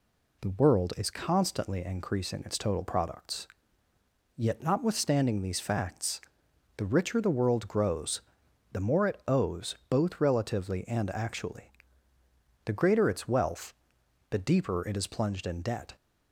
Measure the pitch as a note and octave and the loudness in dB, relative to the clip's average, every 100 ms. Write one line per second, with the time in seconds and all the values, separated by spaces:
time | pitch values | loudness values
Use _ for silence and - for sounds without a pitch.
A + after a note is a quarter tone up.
0 | _ _ _ _ G#2 F#2+ C#3+ G#2+ F2 - | _ _ _ _ -6 4 6 6 2 -2
1 | - - - F#3 F#3+ - - F#2+ F#2 F#2 | -6 -6 0 2 2 -2 -4 -4 -4 -6
2 | - G2+ F#2 G2+ G2 - G#2+ F#2 F2 F#2 | -2 -2 -2 -6 -6 -2 0 0 0 0
3 | E2 - - - - - _ _ _ _ | 0 -6 -10 -12 -12 -20 _ _ _ _
4 | _ _ _ - A2+ - D3+ G3+ A3+ G#3 | _ _ _ -2 -2 0 0 0 0 0
5 | - C#3+ C3 G#2 F#2+ F2+ - G3+ F2 - | 2 2 2 2 -2 -4 -2 -2 -2 -6
6 | - - - _ _ _ _ - G2 C#3+ | -6 -6 -12 _ _ _ _ -6 2 2
7 | F#3 A#3 G#3+ B2+ B2 A#2+ A2 G#2+ G#2 D#2+ | 2 0 0 2 2 2 0 2 2 0
8 | D#2 - _ _ _ _ _ F#2+ G2+ D#3+ | -4 -8 _ _ _ _ _ -4 0 2
9 | G3+ - - C3+ F2 F2 - - _ C3 | 2 -2 0 2 2 -2 -8 -12 _ 2
10 | F3 - D3 B2 G#2+ G#2 F#2 F#2 - A#2 | 2 2 2 2 2 -2 -2 -4 -2 -2
11 | G2 - A2+ - - - - _ - _ | 0 -2 -4 -4 -8 -10 -18 _ -20 _
12 | _ _ _ _ _ _ - G#2 F3 A3 | _ _ _ _ _ _ -4 2 4 4
13 | F3 F#2 - B2+ E2 E2+ - _ _ _ | 4 2 0 0 0 -4 -14 _ _ _
14 | _ _ _ G#2 F#2+ F3+ F3 F2+ F2 G2+ | _ _ _ -4 2 2 2 -2 -2 -4
15 | - - G#2 G2 F#2 E2+ F2 A#2 - - | -4 -2 -2 -2 -4 -4 -4 -6 -8 -20
16 | _ _ _ | _ _ _